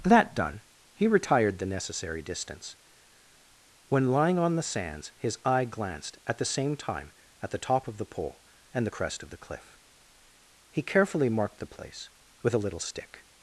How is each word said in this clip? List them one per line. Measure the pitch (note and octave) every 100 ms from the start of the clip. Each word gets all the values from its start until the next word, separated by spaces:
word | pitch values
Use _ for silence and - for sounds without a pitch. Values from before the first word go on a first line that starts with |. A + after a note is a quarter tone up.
That | F3+ A#3 -
done, | - D#2 G2 - _ _
he | - A3
retired | G3+ - C3+ G#2+ F#2+
the |
necessary | F#2+ F#2+ - - F2 D#2+
distance, | D#2 F2 - - - - - - - - - - - - - _ _
when, | C3+ C3
lying | C3+ D#3+ F3+
on | E3+
the | E3
sands, | - A2 E2+ D2+ - -
his | A#2+ -
eye | C3 C3
glanced | B2 A2 G2 D2+ - -
at | - -
the |
same | B2 - C3+
time | D3 - E2+ D2 - - -
at | -
the | -
top | - C3 -
of | G#2+
the |
pole | - - D2+ - - - _
and | B2+
the | G#2+
crest | - D#2+ -
of | D2+
the | F2
cliff. | - - - - _ _ - - - _ _ _ _
He | -
carefully | - G3 G3 E3+ B2+
marked | A2 G2+ -
the | -
place | - - - - _ - -
with | A#2+
a | A2+
little | G2+ E2
stick. | - - - - - _